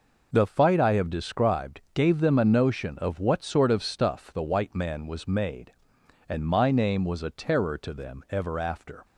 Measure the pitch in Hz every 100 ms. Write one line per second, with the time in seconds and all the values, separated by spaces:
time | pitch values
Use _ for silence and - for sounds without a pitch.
0 | _ _ _ 117 101 - 156 180 117 107
1 | 87 85 - - 113 82 69 - _ -
2 | 156 160 160 135 110 117 131 117 85 71
3 | 90 85 101 165 - 151 131 110 - -
4 | 113 67 - 82 80 95 104 90 87 78
5 | 78 80 - 101 95 65 60 _ _ _
6 | _ _ - 82 78 95 131 131 104 98
7 | 90 85 80 - - 156 85 76 - 71
8 | 67 67 - 98 87 82 82 80 - -
9 | -